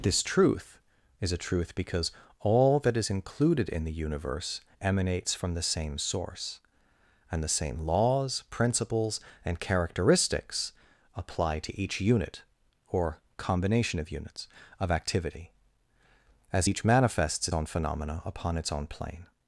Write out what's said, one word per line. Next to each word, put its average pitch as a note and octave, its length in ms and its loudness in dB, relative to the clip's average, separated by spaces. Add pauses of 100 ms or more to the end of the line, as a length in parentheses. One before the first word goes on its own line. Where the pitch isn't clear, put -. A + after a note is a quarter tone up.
This G2+ 220 2
truth - 560 2 (400)
is E2+ 120 -2
a F2 60 0
truth - 380 -2
because F2+ 360 -2 (280)
all C3 400 4
that A#2 180 2
is A2 140 -2
included C#3 580 0
in D#2 140 -4
the D#2+ 100 -4
Universe D2+ 680 -4 (200)
emanates F#2 540 0
from F2+ 180 -4
the E2+ 80 -4
same D2+ 380 -4
source, - 600 -6 (720)
and D#2+ 120 -2
the D2+ 60 -4
same D#2 360 -4
laws, B2 640 2
principles, A2+ 680 0 (260)
and E2+ 140 -2
characteristics - 1120 2 (440)
apply D#2+ 440 -2
to - 220 -8
each - 200 -4
unit, G#2 400 2 (460)
or E2+ 340 -2 (160)
combination G2 640 0
of D#2 100 -6
units, - 380 -10 (320)
of F#2+ 100 -2
activity, E2 600 -2 (1000)
as F#2 160 2
each G2 200 0
manifests A2 680 4
own D#2+ 140 0
phenomena D2+ 640 -2
upon E2+ 320 -2
its - 120 -4
own D2 140 -4
plane. D#2 440 -10 (200)